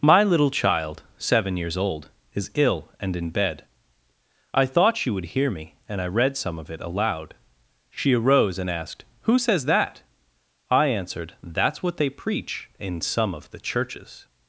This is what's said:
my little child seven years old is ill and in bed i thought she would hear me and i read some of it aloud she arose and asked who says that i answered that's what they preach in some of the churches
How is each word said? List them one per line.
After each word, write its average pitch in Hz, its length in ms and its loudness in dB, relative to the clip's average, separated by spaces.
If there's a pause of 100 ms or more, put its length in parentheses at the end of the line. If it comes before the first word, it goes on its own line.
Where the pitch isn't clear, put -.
my 170 200 8
little 160 260 4
child 82 540 -2 (160)
seven 98 380 2
years 85 200 -2
old 92 320 -2 (240)
is 101 220 -4
ill 113 340 0 (100)
and 95 160 -4
in 85 140 -2
bed 85 360 -2 (880)
i 135 100 4
thought 185 320 2
she - 140 -2
would 95 160 -2
hear 131 240 -2
me 80 240 -10 (140)
and 98 120 -4
i 90 60 -2
read 120 300 0
some 82 200 -4
of 80 140 -10
it 80 100 -8
aloud 85 540 -4 (560)
she - 220 2
arose 117 460 4
and 90 120 -2
asked 82 320 -8 (200)
who 247 160 2
says 185 280 0
that 165 380 0 (680)
i 139 200 4
answered 87 520 -4
that's 92 400 -2
what 175 160 -4
they 143 120 0
preach - 680 -6
in 90 240 -6
some 107 320 0
of 73 180 -10
the - 100 -14
churches - 680 -6 (220)